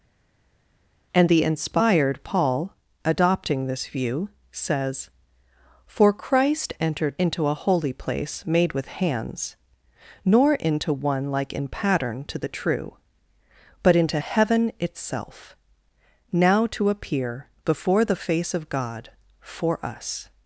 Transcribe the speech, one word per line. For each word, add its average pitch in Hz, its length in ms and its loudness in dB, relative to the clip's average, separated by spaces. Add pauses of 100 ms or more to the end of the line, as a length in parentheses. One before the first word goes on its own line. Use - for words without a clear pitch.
(1120)
And 180 140 6
the 165 140 6
inspired 156 800 0
Paul, 151 520 -2 (280)
adopting 160 640 0
this 131 220 -6
view, 131 420 -4 (220)
says: 135 580 -4 (760)
For 208 260 4
Christ 269 680 0
entered 156 400 -2
into 170 280 0
a 147 80 0
holy 165 380 0
place - 540 -6
made 170 260 2
with 135 140 -4
hands, - 720 -4 (680)
nor 254 300 6
into 156 380 0
one 139 380 -2
like 139 220 -2
in 139 160 -4
pattern 139 560 -2
to - 160 -10
the - 80 -4
true; - 480 -4 (880)
but 180 100 8
into 165 240 2
heaven 220 640 2
itself, - 800 -8 (720)
now 185 360 4
to 202 200 -2
appear 135 600 -4 (160)
before 190 400 2
the 196 100 0
Face 170 380 -2
of 160 160 -6
God 117 400 -6 (320)
for - 420 -4
us. - 460 -10 (160)